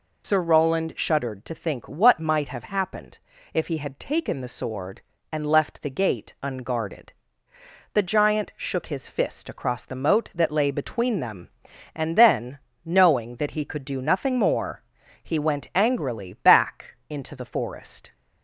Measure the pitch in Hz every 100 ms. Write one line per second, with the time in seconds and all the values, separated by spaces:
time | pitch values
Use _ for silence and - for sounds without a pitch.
0 | _ _ - 196 170 160 165 165 160 -
1 | - 156 117 101 - 165 165 127 - 147
2 | 226 - 160 156 147 127 - 196 185 95
3 | 69 - _ - - 160 - 156 139 135
4 | - 320 320 143 127 - 120 107 92 -
5 | _ _ _ 156 151 156 151 - 143 131
6 | 190 120 - - 139 131 123 120 101 -
7 | - _ _ _ _ - - - _ 208
8 | 180 214 208 214 - _ - 180 - 139
9 | - - - - - - 139 120 - 131
10 | 139 208 - 170 165 151 143 139 - -
11 | 247 202 120 98 87 _ - - - -
12 | 160 170 220 120 123 139 _ _ 160 180
13 | 180 131 113 120 147 156 147 147 135 135
14 | 131 190 269 254 190 123 92 - _ _
15 | _ _ - 160 151 147 - 185 226 247
16 | 139 110 92 104 185 147 110 _ - _
17 | _ 147 123 135 123 143 113 73 - -
18 | - _ _ _